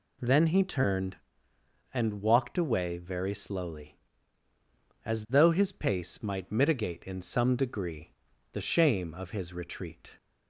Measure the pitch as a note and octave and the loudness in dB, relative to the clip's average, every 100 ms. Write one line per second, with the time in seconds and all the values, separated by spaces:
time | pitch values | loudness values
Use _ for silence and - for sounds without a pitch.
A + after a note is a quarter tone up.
0 | _ _ B2 C#3 E3 F#3 F#3 C#3 G2+ F#2+ | _ _ 2 4 4 2 0 2 2 2
1 | F#2+ - _ _ _ _ _ _ _ B2+ | -2 -6 _ _ _ _ _ _ _ -2
2 | A2+ G2+ G#2 A#2+ - - D#3+ G#2 F2 F2 | 0 0 4 4 4 -4 0 0 0 -4
3 | F2 F2+ F#2+ G2+ - G2 F2 D2+ D2 _ | -4 -2 -2 -4 -4 -4 -4 -8 -14 _
4 | _ _ _ _ _ _ _ _ _ _ | _ _ _ _ _ _ _ _ _ _
5 | A#2+ A2+ G#2+ C3+ E3+ E3 G3 - D3 F#2 | -4 -4 0 4 4 4 -2 -2 -2 -2
6 | F2 - G#2+ F#2+ F2+ G#2+ C#3+ C3 G2 E2+ | -4 -6 -4 -4 -2 0 2 0 -2 -6
7 | - F#2 - B2 B2 B2 B2+ A2 F2+ D#2 | -8 -6 -2 0 2 2 0 -2 -4 -6
8 | - _ _ _ _ - - - D#3+ G2+ | -14 _ _ _ _ -6 -2 2 4 2
9 | E2+ E2+ F#2 G#2+ F2 F2 E2+ - F2 - | -2 -8 -6 -6 -6 -8 -8 -8 -10 -10
10 | - - _ _ | -20 -20 _ _